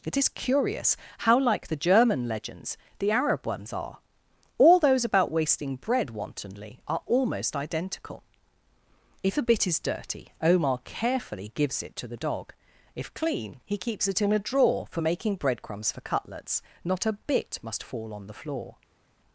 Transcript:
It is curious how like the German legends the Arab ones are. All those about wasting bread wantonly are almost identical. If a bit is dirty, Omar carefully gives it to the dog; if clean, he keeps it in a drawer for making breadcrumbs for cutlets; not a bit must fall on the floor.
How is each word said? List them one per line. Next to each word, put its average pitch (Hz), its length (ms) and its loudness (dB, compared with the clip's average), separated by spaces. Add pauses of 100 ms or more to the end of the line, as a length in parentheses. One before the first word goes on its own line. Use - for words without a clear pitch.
It - 140 -2
is 277 120 2
curious 233 680 0 (220)
how 233 200 6
like 254 280 0
the 160 80 -2
German 180 520 4
legends 107 480 -6 (220)
the 202 140 0
Arab 233 340 0
ones 104 260 -4
are. - 280 -6 (580)
All 339 220 10
those 262 260 4
about 196 260 2
wasting 147 440 0
bread 214 340 -2
wantonly 104 800 -10
are 156 180 -2
almost 214 480 0
identical. 156 680 -6 (1000)
If 190 140 0
a 294 60 2
bit 233 240 4
is 170 120 0
dirty, - 540 -6 (100)
Omar 160 420 4
carefully 220 680 -4
gives 143 280 -2
it - 140 -12
to 120 120 -10
the 117 80 -8
dog; 117 380 -4 (420)
if - 160 -8
clean, 127 540 -4
he 208 100 -2
keeps 208 320 -4
it 196 140 0
in 202 100 2
a 214 60 2
drawer 208 520 2
for 165 120 -2
making 175 380 -2
breadcrumbs 113 540 -2
for - 80 -14
cutlets; - 600 -6 (220)
not 175 200 -2
a 220 100 0
bit - 500 -2
must 117 180 -8
fall 113 320 -8
on 101 140 -10
the 107 100 -12
floor. 113 380 -6 (580)